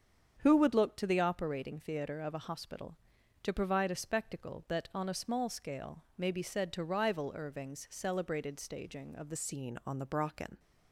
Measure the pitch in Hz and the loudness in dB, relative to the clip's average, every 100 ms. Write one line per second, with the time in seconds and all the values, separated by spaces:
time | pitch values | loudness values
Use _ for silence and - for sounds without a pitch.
0 | _ _ _ - 277 302 294 220 208 - | _ _ _ 4 8 10 8 6 4 2
1 | 196 180 175 180 160 139 139 151 - 151 | 2 4 4 2 -2 -2 -4 -8 -4 -4
2 | 143 151 156 160 - 165 - - - 165 | -4 -4 -4 -6 -6 -8 -8 -10 -10 -14
3 | _ _ _ _ - 190 190 190 190 180 | _ _ _ _ -2 0 2 4 4 0
4 | - 220 - 185 - - - 165 - 196 | 0 -2 0 -10 -8 -10 -2 -2 -2 -4
5 | 190 185 - 247 247 - - 135 - 165 | -2 -4 -2 -2 -2 -4 -8 -6 -8 -12
6 | _ - 180 180 180 208 180 180 160 190 | _ -2 0 0 -2 -2 -2 -2 -2 2
7 | 220 170 139 - 151 139 135 143 - - | 2 2 -2 -4 -6 -6 -8 -10 -12 -4
8 | 190 185 170 156 147 143 - 151 - 143 | 0 0 0 -2 -2 -8 -10 -10 -8 -10
9 | 139 151 147 160 - 139 127 120 - 135 | -10 -10 -8 -6 -4 -4 -6 -6 -4 -4
10 | 135 151 151 - - - _ _ _ | 0 0 0 -2 -10 -10 _ _ _